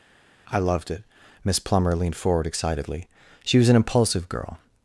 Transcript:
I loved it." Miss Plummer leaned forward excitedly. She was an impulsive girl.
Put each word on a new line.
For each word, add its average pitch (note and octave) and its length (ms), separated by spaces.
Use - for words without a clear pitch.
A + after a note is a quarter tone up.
I G#2+ 80
loved F2+ 320
it." D#2+ 120
Miss G2 140
Plummer F2+ 360
leaned E2+ 220
forward E2+ 300
excitedly. D#2 600
She - 140
was A#2 100
an A#2+ 80
impulsive A2+ 520
girl. - 300